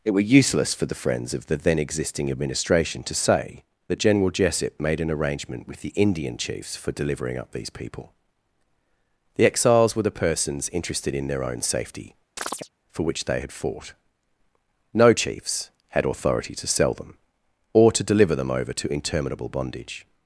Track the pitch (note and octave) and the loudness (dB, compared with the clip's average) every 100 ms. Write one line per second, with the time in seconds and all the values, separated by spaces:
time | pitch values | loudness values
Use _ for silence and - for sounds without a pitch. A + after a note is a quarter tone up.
0 | A2 G2 G#2 C#3 - D2+ B1 - C2 - | 2 0 8 6 8 2 0 -2 -4 -4
1 | D2+ A#1+ A#1+ C2+ - D2+ F2 D#2+ C#2 D2 | -4 -2 -4 -8 -4 0 2 2 0 -4
2 | C#2+ - C#2+ C2 C#2 C2 - E2+ D#2 A#1+ | -4 -4 -4 -2 -4 -4 2 2 2 -6
3 | - D2 - F2+ - - _ _ _ F2+ | -6 -2 2 2 0 -16 _ _ _ 0
4 | A2 G#2 F#2+ - F2+ - C#2 - D2+ D#2 | 4 4 2 2 0 2 -6 -4 -2 -2
5 | D#2+ D2+ D2+ C#2+ - B1 - - D2+ - | -2 -2 -2 -4 -8 -12 -12 -12 -8 2
6 | G#2 D#2+ C2+ A#1+ - G1+ - - - C#2+ | 2 2 -6 -6 -8 -8 -10 -8 -8 -4
7 | D2 C#2 B1 B1+ - A#1+ A1+ - A#1 - | -4 -4 -4 -6 -8 -12 -12 -12 -12 -12
8 | - _ _ _ _ _ _ _ _ _ | -16 _ _ _ _ _ _ _ _ _
9 | _ _ _ - G#2+ - B2 A#2 A2+ A2+ | _ _ _ 2 2 4 4 6 4 2
10 | G#2 - E2+ D#2 - C#2+ - F2 - - | -4 0 -2 0 -2 -4 -4 -6 -4 -4
11 | D#2+ C#2 C#2 C#2 B1+ B1 - A#1+ A1+ - | -4 -4 -4 -4 -4 -4 -2 -2 -4 -12
12 | G1+ _ _ - - - - _ _ - | -16 _ _ -12 -10 -10 -12 _ _ -4
13 | D#2+ - - B1+ C2+ - C#2 - - - | -2 -2 -4 -4 -6 -6 -6 -6 -14 -20
14 | _ _ _ _ _ _ _ _ _ G#2+ | _ _ _ _ _ _ _ _ _ 6
15 | A#2+ A2 - G1+ - - - _ _ - | 6 6 0 -6 -6 -6 -8 _ _ -2
16 | C2 - - A#1+ - - - - C#2 - | -2 -2 0 -2 -4 -10 -4 0 0 0
17 | - - _ _ _ _ _ A2+ A2+ - | -10 -20 _ _ _ _ _ 6 6 6
18 | G2+ G#2 F#2+ C#2+ C2 B1+ A#1+ - - D2 | 0 4 6 4 -2 -4 -4 -6 -4 -4
19 | - E2 C2+ C2 A#1+ C2+ C2 A#1+ A#1 - | -2 -4 -4 -6 -6 -6 -6 -8 -14 -16
20 | _ _ | _ _